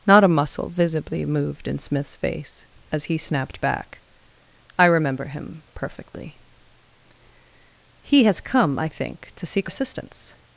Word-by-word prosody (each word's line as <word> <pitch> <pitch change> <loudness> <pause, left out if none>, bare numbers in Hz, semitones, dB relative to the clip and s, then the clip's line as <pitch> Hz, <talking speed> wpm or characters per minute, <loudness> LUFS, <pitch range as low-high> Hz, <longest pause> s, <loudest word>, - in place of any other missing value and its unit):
Not 200 +1 +11
a - - +9
muscle 150 -4 +2
visibly 160 - -1
moved 75 -1 -3
in 70 - -3
Smith's 140 - -3
face, - - -5 0.3
as 150 -1 -2
he 165 - -1
snapped 145 -4 -4
back: - - -3 0.8
"I 180 - +9
remember 145 -6 +3
him 150 +2 -11
perfectly." - - -11 1.6
"He 285 -3 +6
has 205 -6 +4
come, 165 - +2
I 160 - -1
think, 160 - -8
to 180 - -7
seek 195 +3 0
assistance." 270 -1 -3
160 Hz, 135 wpm, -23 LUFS, 140-180 Hz, 1.6 s, Not